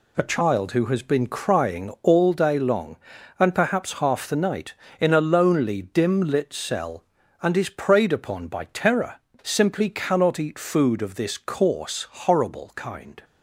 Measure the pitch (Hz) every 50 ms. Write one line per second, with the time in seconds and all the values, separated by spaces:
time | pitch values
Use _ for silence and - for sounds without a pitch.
0 | _ _ _ - - - - - 170 165 139 104 98 95 - 123 113 104 131 117
1 | - - 147 131 123 117 - - - - 196 170 135 101 87 85 95 98 - _
2 | - 185 170 170 180 180 175 165 160 151 147 143 135 123 117 92 80 76 - _
3 | _ - - - - - _ _ 185 185 180 185 170 - - 185 185 - - -
4 | 151 139 127 - - - 147 147 175 190 143 85 78 - - _ - - - _
5 | 165 156 160 156 156 156 165 175 180 180 180 156 123 107 101 98 95 90 _ 170
6 | 165 175 190 196 185 151 139 143 147 _ - - - - 123 87 82 85 - -
7 | _ _ _ _ _ _ _ _ - 170 175 190 190 - _ - - - 196 208
8 | 226 196 151 - - - 101 90 87 82 - 85 85 _ _ - - 208 247 240
9 | - - - _ _ _ _ _ _ - - - 208 202 - - 214 202 - -
10 | - - 190 185 180 175 165 - 156 151 - - - - - 160 143 127 113 104
11 | 107 95 95 - 110 101 - - _ - - - 196 175 113 76 78 - - -
12 | - - - - - - 180 160 117 95 - - 73 - _ - - - 98 76
13 | - 71 73 - - _ _ _